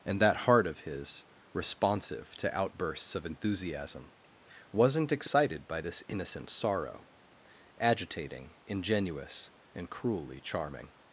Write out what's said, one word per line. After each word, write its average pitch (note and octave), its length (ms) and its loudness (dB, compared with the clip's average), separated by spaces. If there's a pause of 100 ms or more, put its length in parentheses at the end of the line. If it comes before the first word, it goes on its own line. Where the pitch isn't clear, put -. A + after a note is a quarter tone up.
And G2 140 -2
that G2+ 180 6
heart A#2 300 6
of D#2 140 -6
his, C#2+ 440 -8 (280)
responsive - 840 0
to - 180 -2
outbursts - 600 -2
of E2 100 -4
enthusiasm, E2 880 -4 (580)
wasn't C3+ 400 4
excited C3+ 560 2
by D#2+ 140 -4
this E2 280 -4
innocent E2+ 420 -6
sorrow, F2+ 580 -2 (720)
agitating, D#2 720 -2 (160)
ingenuous, F#2+ 840 -2 (240)
and F2 160 -8
cruelly D2+ 500 -4
charming. D2 520 -6 (220)